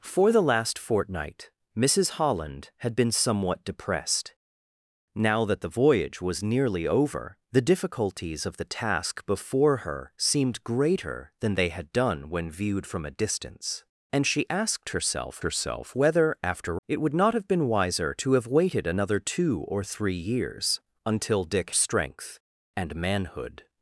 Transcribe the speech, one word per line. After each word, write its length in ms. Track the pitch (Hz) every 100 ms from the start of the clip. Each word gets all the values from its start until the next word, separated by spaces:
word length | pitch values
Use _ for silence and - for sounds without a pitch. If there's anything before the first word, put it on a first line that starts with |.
For 300 | - - 202
the 100 | 226
last 360 | 160 113 113 -
fortnight, 720 | - 107 101 90 76 - - _ _
Missus 480 | 110 135 - 180 -
Holland 500 | 151 98 76 69 - _
had 180 | 123
been 160 | 117 117
somewhat 520 | - 127 104 92 87
depressed. 720 | - - - 85 - - - _ _ _ _ _ _ _ _
Now 300 | 107 110 110
that 160 | 107 95
the 160 | 85 117
voyage 420 | 143 117 71 -
was 240 | 90 87
nearly 440 | 104 123 135 90 78
over, 500 | 104 147 65 58 - _
the 100 | 127
difficulties 840 | 123 185 185 - 101 - 87 78
of 120 | 92 -
the 80 |
task 600 | - - 113 85 - -
before 520 | - 98 - 135 151 131
her 340 | - 69 67 -
seemed 460 | - 147 131 113
greater 680 | - 120 147 190 78 62 - _
than 160 | 110
they 140 | 95 90
had 240 | 82 73
done 360 | 120 127 78 73
when 220 | 85 82
viewed 340 | 78 104 98
from 200 | - 92
a 120 | 73 67
distance, 680 | 107 - - - - - _ _ _
and 140 | 139
she 240 | 139 147 -
asked 400 | 180 220 - -
herself 540 | 85 - - 64 -
herself 580 | 82 - - 58 - 123
whether, 420 | 147 165 156 -
after 380 | 90 90 - 82 -
it 140 | 127
would 140 | 151
not 200 | 156 208
have 140 | 226 190
been 200 | 185 135
wiser 460 | 107 92 87 78
to 180 | 71 131
have 140 | 131 113
waited 400 | 143 185 110 80
another 320 | 90 101 101
two 440 | - - 175 92
or 220 | - 101
three 360 | 95 - 104 90
years, 600 | 85 123 71 - - - _ _
until 400 | 110 107 - 104
Dick 260 | 85 98 -
strength 680 | - - 107 69 - - - _ _ _ -
and 180 | 85 78
manhood. 720 | 90 101 87 - 60 67 _ _